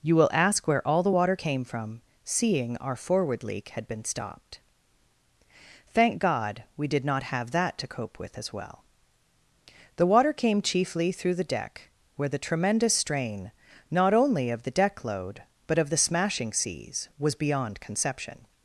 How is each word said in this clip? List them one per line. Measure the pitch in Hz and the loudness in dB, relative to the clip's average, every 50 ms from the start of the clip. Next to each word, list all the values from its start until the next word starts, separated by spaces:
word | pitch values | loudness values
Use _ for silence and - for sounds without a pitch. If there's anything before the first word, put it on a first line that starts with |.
| - | 2
"You | 151 165 | 4 6
will | 160 156 - - | 6 6 6 6
ask | 160 170 196 202 - - | 4 4 4 2 2 2
where | - 147 131 - | 2 0 2 2
all | 135 151 170 180 | 2 2 2 4
the | 202 | 4
water | 190 175 180 175 190 | 4 4 4 2 0
came | - - 160 139 131 123 | -2 -2 -2 -2 -2 -4
from | - - 117 110 107 110 117 _ _ _ _ _ | -6 -6 -8 -6 -8 -10 -14 _ _ _ _ _
seeing | - - - 240 226 196 139 120 117 120 | -6 -2 0 2 2 2 2 0 -2 -6
our | - - 135 131 | -6 -4 -6 -6
forward | - - - 180 190 185 147 123 110 | -6 -2 0 2 2 2 0 -2 -4
leak | - 107 98 101 - - | -4 -6 -6 -8 -8 -8
had | - 113 110 | -10 -10 -8
been | - 117 110 110 | -6 -8 -8 -6
stopped. | - - - 110 101 - - _ _ - - _ _ _ _ _ _ _ _ _ _ _ _ _ _ _ _ _ _ _ - - - - - _ _ - | -6 -6 -6 -8 -8 -12 -16 _ _ -20 -20 _ _ _ _ _ _ _ _ _ _ _ _ _ _ _ _ _ _ _ -20 -20 -20 -20 -20 _ _ 4
Thank | 226 233 233 196 170 | 4 4 4 4 2
God | - 180 151 120 110 104 104 - - _ _ | 0 2 2 2 -2 -4 -6 -8 -14 _ _
we | - 147 | -6 -2
did | 139 147 143 131 | 0 0 0 0
not | 147 139 135 131 | 0 -2 -2 -2
have | - 135 123 120 120 | -4 -4 -4 -4 -2
that | 139 170 180 170 - | -2 0 0 0 -4
to | - - | -8 -12
cope | - - - 113 - - - | -10 -8 -8 -8 -8 -8 -12
with | 92 - - | -12 -10 -10
as | - 110 - - | -12 -10 -8 -10
well. | 101 - - - - _ _ _ _ _ _ _ _ _ _ _ _ _ _ _ _ _ - - - - _ _ | -10 -10 -12 -18 -20 _ _ _ _ _ _ _ _ _ _ _ _ _ _ _ _ _ -20 -20 -20 -20 _ _
The | - 175 | 2 4
water | 180 202 233 262 302 294 | 6 6 6 6 4 0
came | - - 233 208 208 | 2 2 2 2 2
chiefly | 202 - - 180 185 - - 165 170 135 | 0 2 0 0 0 0 -2 -2 -2 -2
through | - - - 180 180 | -2 0 0 0 0
the | 170 180 | 0 -2
deck | - 135 107 - - _ - - _ _ _ _ _ _ | -2 -4 -4 -4 -8 _ -18 -20 _ _ _ _ _ _
where | - 143 | -4 -2
the | 139 139 | -2 -2
tremendous | 139 - - 165 160 175 196 214 226 233 220 | -4 -4 -2 -2 0 2 2 2 2 2 2
strain, | - - - - 151 139 127 113 104 98 92 104 _ _ _ - - - _ _ | 2 0 0 -2 -2 -2 -2 -4 -6 -8 -10 -12 _ _ _ -20 -20 -20 _ _
not | 156 180 185 190 | 2 2 4 6
only | 208 226 269 294 233 147 127 120 | 6 4 4 4 2 0 0 -2
of | 117 113 - | -2 -4 -6
the | 135 | -2
deck | - 180 190 202 - - - | 2 2 2 2 0 -6 -6
load, | 117 101 95 92 92 104 - - _ _ _ _ | -4 -4 -4 -6 -8 -10 -14 -18 _ _ _ _
but | - 160 | 0 0
of | 165 156 143 | 0 2 2
the | 165 | 2
smashing | 160 - - 170 170 190 208 - - 123 110 | 0 0 2 2 0 0 0 -2 -4 -4 -4
seas, | - - - 110 85 69 53 - - - - - _ | -2 -4 -4 -4 -6 -10 -14 -10 -10 -10 -10 -10 _
was | - 143 151 143 | -2 -2 -2 0
beyond | _ 151 143 143 139 127 107 101 - | _ -2 -2 0 0 -2 -4 -6 -10
conception. | - - 104 - - 143 127 - - - - - - _ _ _ | -10 -8 -4 -2 -2 -2 -4 -6 -12 -14 -14 -18 -20 _ _ _